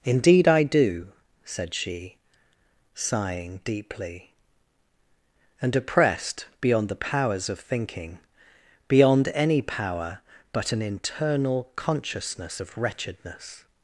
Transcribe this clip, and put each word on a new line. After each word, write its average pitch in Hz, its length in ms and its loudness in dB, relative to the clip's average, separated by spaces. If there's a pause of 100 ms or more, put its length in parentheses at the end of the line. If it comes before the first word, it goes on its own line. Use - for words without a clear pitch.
"Indeed 165 440 6
I 160 160 6
do!" 98 460 2 (360)
said 85 280 -8
she, 90 440 -10 (800)
sighing 92 680 -4
deeply, 98 680 -8 (1300)
and 127 140 0
oppressed - 720 0 (120)
beyond 110 300 2
the 98 60 -4
powers 110 540 -4
of 95 100 -6
thinking, 90 600 -8 (680)
beyond 135 420 8
any 151 320 2
power 90 600 -6 (320)
but - 180 -4
an 110 100 -2
internal 131 920 -2
consciousness - 840 -6
of - 180 -10
wretchedness. - 880 -10 (180)